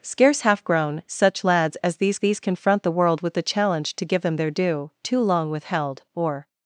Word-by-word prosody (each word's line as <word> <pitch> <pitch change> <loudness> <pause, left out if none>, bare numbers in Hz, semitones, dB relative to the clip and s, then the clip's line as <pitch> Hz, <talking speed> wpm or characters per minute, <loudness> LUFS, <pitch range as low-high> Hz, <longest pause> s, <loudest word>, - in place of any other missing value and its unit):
Scarce 280 +3 +4
half 205 -3 +3
grown, 160 -2 -1
such 195 -1 +1
lads 170 -4 +3
as 175 -2 -1
these 200 +2 +1
these 205 +1 +1
confront 195 +1 0
the 175 - +1
world 170 -2 +2
with 170 -1 -4
the 170 - -1
challenge 180 -5 -1
to 190 - -5
give 185 +1 0
them 170 -3 -1
their 155 -1 -2
due, 155 -3 -2
too 255 +1 -1
long 175 -8 +1
withheld, 150 -3 -4
or 150 -4 -4
175 Hz, 205 wpm, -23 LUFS, 160-195 Hz, -, Scarce